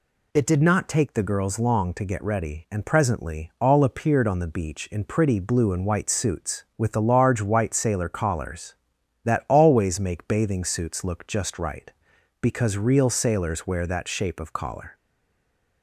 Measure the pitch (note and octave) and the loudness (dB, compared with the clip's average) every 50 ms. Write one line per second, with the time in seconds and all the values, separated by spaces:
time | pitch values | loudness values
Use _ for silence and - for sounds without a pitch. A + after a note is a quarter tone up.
0 | _ _ _ _ _ _ _ D3 C3 - D#3+ C#3+ D3+ E3+ F3+ F#3 - - - D#3 | _ _ _ _ _ _ _ 0 2 4 4 4 6 4 4 2 0 -2 0 0
1 | D3 - _ A2+ G2 F2+ G2+ G2 F#2+ G2 F#2+ A2 A2+ A#2+ A#2+ G#2+ F2+ F2+ F2 - | 0 0 _ -4 -2 0 0 0 0 -2 -2 -2 0 2 2 2 0 -2 -4 -6
2 | G#2+ F#2 G2 - - G2+ G#2 G2 E2 D2+ D2+ D#2+ - _ - G#2+ - - - D#3 | -6 -6 -6 -4 -4 -4 -4 -2 -4 -6 -8 -10 -12 _ -8 -8 -4 0 2 2
3 | D3 B2 A2+ - - E2 D#2 D#2 D#2 - _ _ A#2 C3 C#3+ D3 C#3+ A#2+ _ - | 2 2 0 -2 -4 -8 -8 -8 -10 -12 _ _ 2 4 4 4 4 2 _ -2
4 | - D#3 D3 C3+ A#2+ G#2+ F#2 F2+ F2 E2 - F#2+ D#2+ D#2 D2+ - - - - G#2+ | 0 2 2 2 2 2 0 -2 -4 -4 -4 -6 -6 -6 -8 -10 -12 -8 -6 -6
5 | G2 - - - E3 C#3+ A#2 G2 F2+ G2+ B2 B2+ A#2 G2+ F2+ F2 F#2 G2+ G#2+ G2+ | -6 -4 0 0 2 2 2 0 0 0 2 2 2 2 0 0 -2 -2 -2 -2
6 | - - - - - A2+ D#2+ - _ - - - _ _ _ - A2+ G#2+ - A2 | -2 -4 -4 -2 -2 -2 -2 -2 _ -10 -10 -10 _ _ _ -4 -4 -2 0 0
7 | G#2+ A2+ B2 B2+ C3 C3 B2+ G#2 G#2 G2 A2 A2+ A2+ - - - - A#2 G#2 F#2 | 2 4 4 6 6 4 4 2 0 2 2 2 2 0 -4 -2 0 0 0 0
8 | F2 E2 - - A#2 G#2 F2+ D#2 C2 - D2 - - - _ _ _ _ _ _ | -2 -4 -4 -2 -2 -2 -2 -2 -6 -8 -10 -14 -16 -20 _ _ _ _ _ _
9 | _ _ _ _ _ A2+ A2+ - - - C3+ D3 D#3+ E3 C3+ A#2 G2 F#2+ F2 F#2+ | _ _ _ _ _ -2 -2 -2 0 4 6 6 8 8 6 6 2 2 -2 -2
10 | G2 F#2 F2 - _ _ G#2+ G#2+ A2+ G2+ G2 F#2 F2+ - - - E2+ D#2+ - - | -4 -4 -4 -6 _ _ 0 0 0 0 -2 -4 -4 -4 -4 -4 -6 -6 -6 -6
11 | - F#2 E2+ _ - - - G#2+ F2+ - - - E2+ D#2 C#2 C#2+ _ - _ _ | -6 -6 -6 _ -8 -6 -4 -4 -4 -4 -6 -6 -6 -6 -6 -10 _ -20 _ _
12 | _ _ _ _ _ _ _ _ - A#2+ - - A#2+ A2 G2 G2+ G#2 B2 C3 C#3 | _ _ _ _ _ _ _ _ -2 -2 0 0 -2 0 0 0 2 4 4 4
13 | C3+ B2 - - - B2 A2 G2 F2+ D#2+ D#2+ - - - F#2 F2 F2 E2+ F2+ F2 | 4 2 0 0 0 0 0 0 0 -2 -4 -4 -4 -4 -2 -2 -2 -2 -4 -6
14 | - - - - G#2 F2+ - - D#2+ - _ - - C2 G#1 G1+ - - - _ | -6 -6 -6 -4 -4 -4 -4 -8 -12 -8 _ -6 -6 -6 -8 -10 -14 -18 -20 _
15 | _ _ _ _ _ _ _ _ _ _ _ _ _ _ _ _ | _ _ _ _ _ _ _ _ _ _ _ _ _ _ _ _